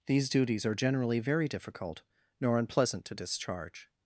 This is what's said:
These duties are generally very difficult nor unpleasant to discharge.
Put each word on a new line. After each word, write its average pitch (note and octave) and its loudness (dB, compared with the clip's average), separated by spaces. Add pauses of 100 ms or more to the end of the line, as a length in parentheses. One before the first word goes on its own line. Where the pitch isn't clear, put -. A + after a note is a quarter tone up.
These C#3 2
duties A#2+ 2
are A2 2
generally B2+ 2
very D3 0
difficult - -8 (380)
nor A#2+ 4
unpleasant A#2 2
to A2 -10
discharge. - -8 (140)